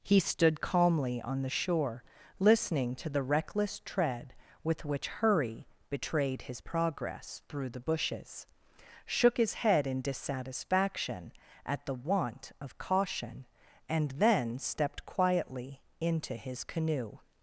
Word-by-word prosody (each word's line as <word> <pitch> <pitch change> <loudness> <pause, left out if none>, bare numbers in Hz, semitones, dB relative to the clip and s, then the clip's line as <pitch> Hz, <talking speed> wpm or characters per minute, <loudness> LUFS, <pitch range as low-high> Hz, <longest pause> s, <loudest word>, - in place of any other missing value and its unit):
He 200 -1 +7
stood 160 -4 +3
calmly 160 -9 +3
on 135 +3 -3
the 130 - -2
shore, 140 -7 0 0.4
listening 165 - +4
to 145 +5 -6
the 140 -1 0
reckless 160 +9 0
tread 130 -9 -2 0.3
with 160 0 -1
which 145 -2 -2
Hurry 160 - +1 0.2
betrayed 140 -1 -1
his 125 -1 -8
progress 165 -2 -3
through 135 -3 -5
the 125 - -9
bushes, 160 +5 -3 0.6
shook 240 -1 +5
his 230 -3 +2
head 185 - +4
in 130 -1 -1
dissatisfaction 135 - -2 0.3
at 145 - -3
the 135 - -3
want 135 - -2
of 140 - -11
caution, 135 - -1 0.4
and 155 -3 +1
then 135 - +3
stepped 145 +1 -2
quietly 140 -8 0 0.2
into 165 -5 -1
his 130 +2 -7
canoe. 155 - -3
145 Hz, 125 wpm, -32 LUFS, 130-175 Hz, 0.6 s, He